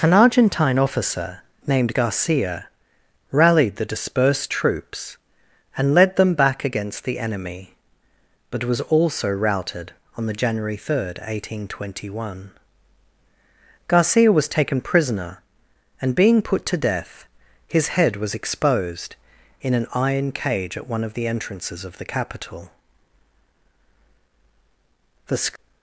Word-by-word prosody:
An 160 +2 +6
Argentine 205 - +6
officer 135 0 -2 0.3
named 130 -4 +1
Garcia 120 - 0 0.6
rallied 155 -8 +5
the 110 - -2
dispersed 130 +5 0
troops - - -3 0.6
and 140 +1 +2
led 185 +3 +7
them 185 -2 +4
back 135 -2 +2
against 105 -7 -4
the 125 -1 -4
enemy, 95 -5 -7 0.7
but 120 -1 -5
was 120 -1 -1
also 155 -8 +1
routed 100 -1 -2 0.3
on 115 -1 -4
the 110 - -2
January 110 -1 -2
third, 105 - -4
eighteen 110 -1 -7
twenty 100 +1 -9
one. 100 -3 -9 1.4
Garcia 175 +7 +6
was 155 -6 +3
taken 145 -4 0
prisoner, 105 - 0 0.6
and 130 -1 -1
being 220 +3 +6
put 190 - -2
to 180 - 0
death, 100 - -3 0.4
his 165 -1 +1
head 170 - +2
was 105 0 -4
exposed 85 -2 -2 0.4
in 130 -1 -1
an 115 -1 -1
iron 135 +2 0
cage 95 -7 -3
at - - -9
one 115 -2 -3
of 110 -1 -7
the 120 -1 -3
entrances 100 -6 -6
of 95 -2 -12
the - - -10
capital. - - -7 2.6
The - - -1
125 Hz, 125 wpm, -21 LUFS, 105-155 Hz, 2.6 s, led